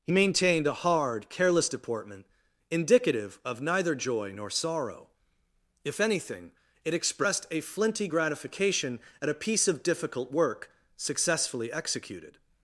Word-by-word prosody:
He 170 - 0
maintained 185 -4 +5
a 145 - +3
hard, 145 - 0
careless 175 -3 +3
deportment, 105 -7 -7 0.4
indicative 165 - +3
of 125 0 -6
neither 170 +1 +1
joy 120 -6 -3
nor 105 +1 -10
sorrow: 165 -1 -3 0.8
if 145 - -5
anything, 185 - -1 0.3
it 160 - -2
expressed 190 +3 +1
a 160 - -2
flinty 215 +4 -1
gratification 155 - 0 0.2
at 145 - -1
a 150 - +1
piece 220 +2 +2
of 155 -9 +1
difficult 155 -7 -2
work 165 +3 0 0.3
successfully 160 -9 0
executed. - - -5
160 Hz, 130 wpm, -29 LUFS, 125-180 Hz, 0.8 s, maintained